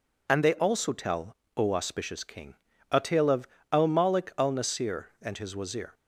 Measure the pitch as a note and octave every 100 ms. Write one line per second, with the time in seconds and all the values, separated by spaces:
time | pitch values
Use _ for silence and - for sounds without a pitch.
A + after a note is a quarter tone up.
0 | _ _ - C#3+ D3+ - F3 A3+ - B2
1 | G2+ E2+ F2 - _ - G#2+ F#2 - -
2 | - E2+ - - C#2+ - _ _ _ C#3
3 | - E3 D3 C3 B2+ _ _ D3+ D#3+ D#3+
4 | F#3 F#3 F#3 - C#3 C3 A#2+ - A#2 E2+
5 | - _ - G2 G2+ G2 F#2+ F#2 F2+ _